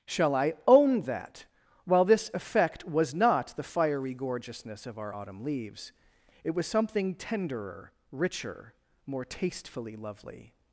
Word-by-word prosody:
Shall 155 Hz, -6 st, +1 dB
I 140 Hz, +5 st, +1 dB
own 265 Hz, -1 st, +9 dB
that -, -, -8 dB, 0.4 s
while 180 Hz, 0 st, +5 dB
this 220 Hz, +2 st, +5 dB
effect 175 Hz, -2 st, 0 dB
was 160 Hz, -4 st, 0 dB
not 235 Hz, +8 st, +3 dB
the -, -, -7 dB
fiery 145 Hz, -6 st, -1 dB
gorgeousness 120 Hz, -4 st, -8 dB
of 115 Hz, -3 st, -12 dB
our 105 Hz, -1 st, -8 dB
autumn 100 Hz, +1 st, -12 dB
leaves, 130 Hz, -9 st, -7 dB, 0.5 s
it 160 Hz, -, -2 dB
was 170 Hz, -1 st, -2 dB
something 210 Hz, -1 st, 0 dB
tenderer, 130 Hz, -, -7 dB, 0.2 s
richer, -, -, -5 dB, 0.3 s
more 135 Hz, -2 st, -6 dB
tastefully 125 Hz, -, -7 dB
lovely? 105 Hz, -, -14 dB
140 Hz, 135 wpm, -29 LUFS, 115-180 Hz, 0.5 s, own